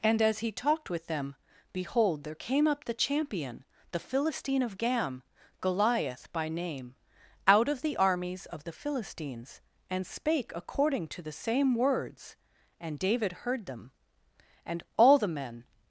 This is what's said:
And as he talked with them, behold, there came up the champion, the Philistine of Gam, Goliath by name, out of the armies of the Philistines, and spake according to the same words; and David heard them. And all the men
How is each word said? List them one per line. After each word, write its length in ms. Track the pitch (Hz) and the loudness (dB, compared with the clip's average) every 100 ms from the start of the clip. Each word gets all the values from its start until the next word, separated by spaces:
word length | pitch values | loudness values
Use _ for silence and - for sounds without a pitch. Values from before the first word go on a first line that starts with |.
And 180 | 220 226 | 2 4
as 180 | 220 214 | 2 2
he 120 | 220 | -4
talked 380 | - 277 320 - | -2 0 0 -2
with 180 | 170 - | -6 -2
them, 280 | 156 139 135 _ _ _ | -4 -4 -8 _ _ _
behold, 500 | 185 180 247 214 151 | -8 -2 2 2 0
there 120 | 147 | -6
came 320 | - - 277 302 | -10 -2 2 2
up 180 | 294 | 0
the 80 | - | -4
champion, 680 | 226 - 285 311 185 135 117 - _ _ | -4 -2 0 -2 -4 -4 -8 -16 _ _
the 80 | - | -8
Philistine 640 | - 269 302 - - 269 | -2 0 0 -2 -2 0
of 140 | 240 196 | 0 -2
Gam, 440 | 233 247 151 131 _ _ - _ | -2 0 -2 -6 _ _ -20 _
Goliath 680 | 185 185 214 240 147 127 - | -2 2 2 2 -2 -6 -8
by 160 | 165 160 | -4 -2
name, 460 | 165 175 139 123 - _ _ - _ - | -2 -4 -6 -10 -16 _ _ -20 _ 6
out 220 | 208 233 | 6 4
of 120 | 285 | 0
the 160 | 311 - | -2 2
armies 480 | 190 180 180 185 - | 2 2 -2 -8 -10
of 160 | 156 | -10
the 100 | - | -10
Philistines, 880 | - - 285 208 - 147 117 120 - _ _ _ | -6 -4 -4 -6 -8 -6 -6 -12 -18 _ _ _
and 160 | 185 | -4
spake 460 | 185 - - 320 - | -2 -2 0 0 -2
according 520 | 175 - - 302 262 160 | -8 -6 0 2 2 -4
to 120 | - | -8
the 120 | 156 | -10
same 420 | - - 254 277 | -6 -2 2 4
words; 600 | 233 262 226 127 135 - - _ _ _ _ | 4 2 0 -2 -10 -20 -20 _ _ _ _
and 180 | 165 147 | -8 -2
David 480 | 190 233 214 160 | 0 0 0 -4
heard 220 | 240 254 175 | -4 -4 -6
them. 240 | 120 117 _ _ _ _ _ _ _ | -10 -12 _ _ _ _ _ _ _
And 180 | - 170 - - | -8 -8 -4 6
all 220 | 247 285 | 8 8
the 80 | 202 | 4
men 380 | 156 127 120 - _ _ | -2 -6 -10 -16 _ _